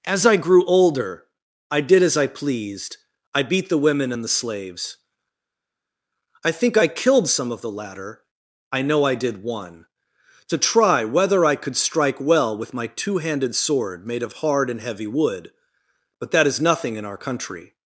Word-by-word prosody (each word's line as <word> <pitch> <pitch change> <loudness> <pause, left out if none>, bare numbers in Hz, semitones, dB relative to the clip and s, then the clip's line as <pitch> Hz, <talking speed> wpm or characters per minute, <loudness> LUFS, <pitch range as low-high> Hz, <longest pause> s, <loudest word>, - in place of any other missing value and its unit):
"As 195 +2 +1
I 230 -3 +8
grew 180 0 +5
older, 180 -7 +2 0.5
I 150 - +2
did 180 +6 +5
as 165 -3 +2
I 140 -3 +2
pleased; 110 -11 -7 0.4
I 140 - +3
beat 185 +6 -1
the 165 - +1
women 145 -3 +1
and 120 -1 -6
the 110 - 0
slaves; 100 -7 -5 1.5
I 165 - +2
think 230 +7 -1
I 220 - +6
killed 255 - +2
some 125 -3 +1
of 115 - -8
the 115 - -7
latter 100 -2 -12 0.5
I 135 0 -1
know 150 +1 +2
I 135 -2 +2
did 115 -5 -5
one, 90 -8 -10 0.6
to - - -2
try 215 - +4
whether 185 - +2
I 150 - +3
could 135 -2 -8
strike 145 -3 +1
well 145 -7 +2
with 115 +4 -10
my 120 -2 -5
two 200 -1 -4
handed 145 -7 -3
sword 95 - -1
made 120 +1 -6
of 120 - -7
hard 140 -4 -1
and 115 -2 -6
heavy 110 -2 -8
wood 150 +9 -3 0.7
but - - -10
that 160 -3 +5
is 135 -1 -1
nothing 160 -8 +1
in 105 -1 -9
our 100 -1 -11
country. 100 -9 -9
135 Hz, 180 wpm, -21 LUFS, 115-165 Hz, 1.5 s, I